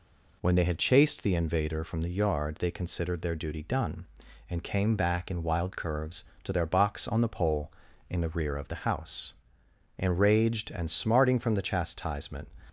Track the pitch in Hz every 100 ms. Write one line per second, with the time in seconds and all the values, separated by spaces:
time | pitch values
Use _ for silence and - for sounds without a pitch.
0 | _ _ _ _ 90 90 87 82 - 127
1 | 151 - 104 87 82 80 78 78 78 80
2 | 85 90 104 78 76 76 87 - 87 -
3 | 87 87 85 82 78 78 76 131 95 -
4 | - - - - - 87 - 101 107 104
5 | 87 87 - 87 80 82 92 - 82 76
6 | 78 - - - - 87 82 90 104 -
7 | - 110 117 - 82 76 73 - - -
8 | - 90 82 82 76 71 71 - 117 78
9 | 80 - - - _ _ _ _ _ -
10 | 92 90 101 107 113 113 - - 85 -
11 | 110 117 127 127 117 104 - 95 85 -
12 | 82 73 - 71 - - -